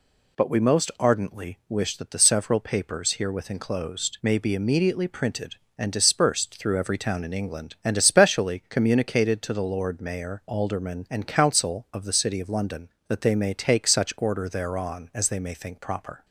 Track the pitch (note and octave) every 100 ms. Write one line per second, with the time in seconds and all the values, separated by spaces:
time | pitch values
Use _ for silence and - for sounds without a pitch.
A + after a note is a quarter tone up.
0 | _ _ _ - - A#2 A#2 D#3+ - -
1 | A#2+ A2 G2+ A2 F2+ F#2 _ G#2+ F#2+ -
2 | - - - A2 - A2 - G#2+ - D#2+
3 | F2 - G2 F#2+ - F#2+ - F#2+ E2 F#2
4 | - - A2 G#2+ G#2+ G2 G#2 D3+ F#3 -
5 | F3+ - A#2+ - - - _ - G#2 G2+
6 | - - D#3 - - - A2 F#2+ F#2 G2
7 | - F2+ E2+ F#2+ G2 D#2+ D#2+ - A2 G2+
8 | - - G3 - F#2+ F2+ _ - A2+ B2
9 | B2+ B2 A2 A2 - G#2 F#2+ F#2+ F#2 F2
10 | F2 F2+ F2 G2+ - G#2+ G#2 G2+ F2+ F2+
11 | F2+ A#2 G2 - - - F2+ F#2 - G2+
12 | G2 - A2 F#2+ F#2 G#2+ G2+ E2 F2 _
13 | _ G#2 A#2 G#2+ G2+ F#2+ - A#2 - -
14 | G2 - A2 G2 F#2 F#2+ F2 F#2 F2+ F2
15 | E2+ A2 G#2 G2 F2+ F2 F#2+ F2+ - F#2+
16 | - - _